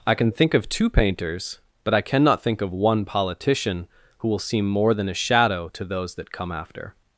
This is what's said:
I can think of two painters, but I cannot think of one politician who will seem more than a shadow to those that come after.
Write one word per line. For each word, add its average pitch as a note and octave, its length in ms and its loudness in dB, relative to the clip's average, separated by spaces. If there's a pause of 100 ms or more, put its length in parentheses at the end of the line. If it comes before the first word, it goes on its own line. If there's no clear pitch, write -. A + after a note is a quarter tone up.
I A#2 100 2
can A2+ 160 2
think D#3+ 220 2
of A#2+ 140 2
two A3+ 220 0
painters, F2+ 680 -2 (240)
but A2 100 0
I G#2+ 80 4
cannot C#3 420 2
think A2+ 180 -2
of G2 120 -4
one G#2 320 2
politician F#2+ 800 -2 (320)
who A2+ 100 -2
will G#2 100 0
seem G#2 280 0
more G#2 280 2
than G2 140 -2
a F#2 60 -6
shadow G#2 580 2
to G2+ 120 -10
those F#2 300 -6
that - 160 -12
come F2+ 220 -8
after. D#2+ 420 -10 (240)